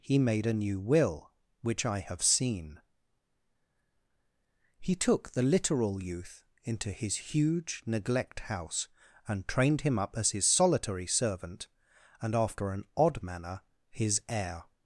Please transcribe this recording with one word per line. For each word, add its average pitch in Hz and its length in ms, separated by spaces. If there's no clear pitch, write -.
He 139 160
made 113 300
a 113 60
new 101 260
will, 107 520
which 117 240
I 104 140
have - 240
seen. 90 580
He 180 160
took - 340
the 123 140
literal 120 580
youth 90 420
into 110 280
his 101 260
huge, 160 680
neglect 113 560
house, - 480
and 98 200
trained 139 340
him 131 180
up 98 180
as 107 140
his 98 160
solitary 117 580
servant 95 600
and 113 160
after 107 360
an 98 140
odd 147 240
manner 90 400
his 107 360
heir. 90 360